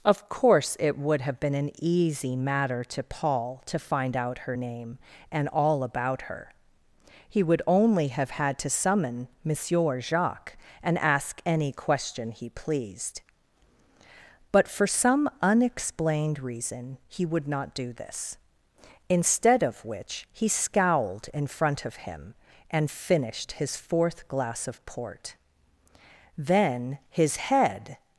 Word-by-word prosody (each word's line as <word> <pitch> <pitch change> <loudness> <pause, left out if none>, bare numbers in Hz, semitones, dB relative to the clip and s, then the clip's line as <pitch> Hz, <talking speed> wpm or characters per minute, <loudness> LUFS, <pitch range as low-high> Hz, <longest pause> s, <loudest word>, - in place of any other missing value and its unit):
Of 205 0 +3
course 225 - +5
it 145 -3 +1
would 150 0 +1
have 130 -2 -4
been 145 -1 0
an 140 +1 -1
easy 160 -5 +1
matter 135 -1 -1
to 135 +2 -6
Paul 130 -4 -3
to 170 - -2
find 135 -4 -2
out 125 0 -3
her 125 -1 -6
name, 120 0 -8 0.3
and 150 -2 -1
all 150 -3 +2
about 130 +1 -3
her. - - -12 0.7
He 200 - +2
would 165 -1 +3
only 185 -4 +5
have 135 -1 -3
had 140 -3 -1
to 145 - -3
summon 130 -8 +1 0.2
Monsieur 155 -2 0
Jacques, 165 +8 -2 0.3
and 170 0 +1
ask 140 -3 +1
any 155 -6 0
question 130 -5 -2
he 120 +1 -11
pleased. 125 - -5 1.3
But 200 -2 +7
for 200 +1 +1
some 255 +8 +4
unexplained 160 - +2
reason 125 +1 -7
he 180 - -4
would 165 -3 -2
not 140 -1 -4
do 125 -3 -6
this. - - -8 0.7
Instead 205 +8 +6
of - - -1
which - - -9
he 220 - -1
scowled 170 - +2
in 145 -1 -2
front 145 0 -1
of - - -8
him, - - -13 0.4
and 155 -2 +1
finished 140 -11 -1
his 150 -4 -4
fourth 170 0 -1
glass 130 -4 -3
of - - -10
port. - - -10 1.0
Then 140 -6 +2
his 160 -5 +2
head 270 -1 +1
145 Hz, 135 wpm, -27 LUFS, 130-170 Hz, 1.3 s, But